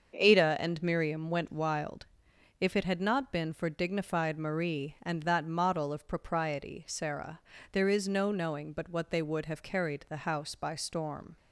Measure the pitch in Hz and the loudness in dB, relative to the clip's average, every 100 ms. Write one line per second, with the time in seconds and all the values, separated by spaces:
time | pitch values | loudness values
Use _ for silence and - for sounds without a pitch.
0 | _ - 202 196 156 151 165 165 175 170 | _ 6 10 10 8 4 0 0 2 2
1 | 156 156 160 170 165 151 156 151 147 - | 2 -2 -2 -2 -2 -2 0 0 -2 -8
2 | - - _ _ - _ 185 208 180 175 | -18 -20 _ _ -20 _ 0 0 0 0
3 | 196 254 262 175 160 156 170 147 175 202 | 2 0 0 -2 -2 -2 -4 -2 -2 -2
4 | - 175 160 156 156 156 170 151 143 - | -2 0 0 -2 -2 -2 -2 -2 -6 -8
5 | - 170 160 170 160 170 180 175 143 151 | -6 -2 2 0 0 0 2 2 -2 -4
6 | - 170 - 165 160 143 - - 156 - | -6 -8 -2 -2 0 -4 -8 -14 -10 -6
7 | 156 147 - 160 _ - - 196 190 208 | -4 -6 -8 -14 _ -20 -4 2 4 2
8 | 196 196 202 202 165 147 151 151 170 170 | 2 0 2 0 -2 -2 -6 -8 -4 -4
9 | 165 165 151 156 151 156 - 190 170 143 | -2 -2 0 -2 -4 -8 -4 -2 -2 -4
10 | - 151 170 151 - - 151 156 - 170 | -8 -6 -4 -4 -4 -6 -6 -6 -6 -4
11 | 156 143 - 165 _ | -4 -8 -12 -20 _